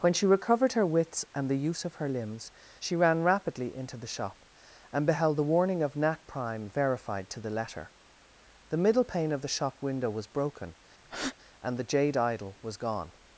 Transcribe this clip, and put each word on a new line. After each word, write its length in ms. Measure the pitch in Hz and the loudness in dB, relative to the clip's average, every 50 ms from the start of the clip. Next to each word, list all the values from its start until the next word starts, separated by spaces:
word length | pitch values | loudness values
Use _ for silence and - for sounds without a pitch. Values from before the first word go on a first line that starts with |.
When 120 | - 175 175 | 4 4 4
she 120 | - 208 | 4 6
recovered 480 | 190 196 190 - - 233 233 262 247 - | 6 4 4 6 2 4 4 4 2 4
her 120 | 233 202 | 2 2
wits 400 | 170 156 165 165 - - - - _ - | 4 4 2 2 0 -4 -10 -10 _ -4
and 120 | 143 135 | -4 0
the 120 | 131 139 135 | 0 0 0
use 260 | 143 156 170 - - | 0 -2 -4 -4 -8
of 100 | 170 - | -10 -6
her 140 | - 156 139 | -4 -4 -4
limbs, 420 | 131 123 113 107 110 113 - - - - - - - - | -2 -4 -4 -6 -8 -10 -12 -16 -18 -20 -20 -20 -18 -12
she 180 | - - 175 | -6 -4 2
ran 260 | 165 175 165 165 165 165 | 4 4 4 4 4 4
rapidly 500 | 175 190 202 - 165 - 127 127 117 - | 2 2 2 0 -6 -6 -4 -8 -6 -6
into 220 | 131 131 123 - | -8 -10 -10 -10
the 180 | 117 127 - - | -12 -10 -10 -6
shop, 320 | - 113 98 - - - - - - - - - - - - | -6 -6 -6 -8 -12 -20 -20 -20 -20 -20 -20 -20 -20 -20 -4
and 140 | - 143 151 | -2 2 2
beheld 320 | 151 156 156 165 156 151 | 2 2 4 4 2 4
the 120 | 147 147 147 | 2 2 4
warning 320 | 160 170 180 190 190 170 | 4 4 4 2 2 0
of 140 | 156 139 - | 0 -2 0
Nat 320 | 147 151 156 160 - - | 2 2 2 0 -2 -10
Prime 400 | - - 143 123 113 113 110 107 101 | -12 -8 -6 -6 -4 -4 -6 -8 -6
verified 600 | - 143 139 135 131 120 - - 104 98 92 - | -2 0 2 2 0 -2 -2 -6 -6 -6 -6 -8
to 100 | - 117 | -12 -8
the 100 | 104 110 | -6 -4
letter. 440 | 107 110 113 - - - 78 - - _ - - - _ - - - - - - - - - | -4 -4 -4 -4 -8 -12 -12 -14 -18 _ -20 -20 -20 _ -20 -20 -20 -20 -20 -20 -20 -20 -8
The 100 | - 160 | -4 -2
middle 280 | 160 180 208 220 254 240 | 2 4 4 4 4 2
pane 260 | - - 175 160 156 | 0 -2 -2 -2 -2
of 100 | 147 135 | -2 -4
the 120 | 139 139 - | -4 -6 -4
shop 280 | - 151 135 - - | -2 -4 -4 -4 -4
window 280 | 143 139 135 131 123 113 | -4 -4 -2 -2 -2 -2
was 180 | 104 110 104 | -4 -4 -8
broken, 480 | - - 143 139 147 - - 101 87 90 - - - - - - - - - - 269 - - - - - - | -4 -4 -2 -2 -2 -4 -8 -12 -12 -12 -18 -20 -20 -20 -20 -20 -14 -10 -6 -6 -6 -8 -10 -20 -20 -20 -8
and 160 | - 123 123 | -6 -6 -4
the 80 | 120 123 | -4 -4
jade 320 | - - 143 143 147 139 | 0 0 2 2 2 2
idol 400 | 131 117 120 117 104 101 98 98 - | 2 0 0 0 -4 -8 -12 -12 -10
was 140 | - 113 104 | -10 -10 -10
gone. 380 | - 123 117 110 98 82 80 - - - - - | -6 -4 -4 -4 -4 -6 -8 -14 -20 -20 -20 -20